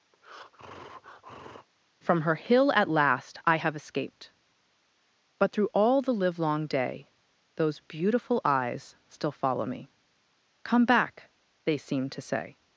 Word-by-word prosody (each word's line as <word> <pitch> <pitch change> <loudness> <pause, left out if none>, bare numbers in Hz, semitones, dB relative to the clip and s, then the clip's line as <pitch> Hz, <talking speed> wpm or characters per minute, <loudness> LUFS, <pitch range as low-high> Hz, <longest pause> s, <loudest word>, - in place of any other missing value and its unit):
"From 175 -4 +2
her 165 0 +2
hill 250 - +4
at 210 -7 +4
last 140 -4 +2
I 165 -1 +5
have 160 -1 -2
escaped, 150 - -9 1.1
But 195 -1 +2
through 205 -2 +1
all 230 +7 +5
the 260 -1 -1
livelong 165 -6 -1
day, 135 -4 -4 0.5
Those 155 -2 -1
beautiful 235 - 0
eyes 130 -4 -1
still - - -5
follow - - -2
me. - - -9 0.7
'Come 240 +1 +3
back!' 245 -1 +2 0.3
they 160 -2 +1
seem 135 -1 -4
to - - -11
say. - - -6
165 Hz, 120 wpm, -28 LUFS, 150-230 Hz, 1.1 s, I